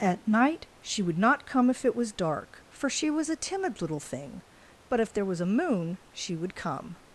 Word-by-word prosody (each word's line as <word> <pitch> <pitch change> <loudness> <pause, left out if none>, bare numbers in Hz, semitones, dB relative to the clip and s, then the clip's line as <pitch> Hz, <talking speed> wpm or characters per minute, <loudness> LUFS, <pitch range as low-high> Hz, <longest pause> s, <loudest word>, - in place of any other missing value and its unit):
At 190 +2 +1
night 255 - +4 0.2
she 210 - -1
would 170 -1 -1
not 260 +7 +5
come 255 -2 +4
if 255 +1 0
it 235 -2 +4
was 240 -3 -1
dark, 160 -7 -4
for 280 - -2
she 305 +4 +1
was 315 +1 0
a 320 - +1
timid 370 - -3
little 155 -3 -3
thing; 140 -1 -10 0.5
but 250 -3 +3
if 220 - -1
there 205 -1 0
was 180 -2 -2
a - - 0
moon 195 - +1
she 175 - -5
would 180 +4 -5
come. 175 -2 -6
220 Hz, 220 wpm, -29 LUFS, 180-270 Hz, 0.5 s, not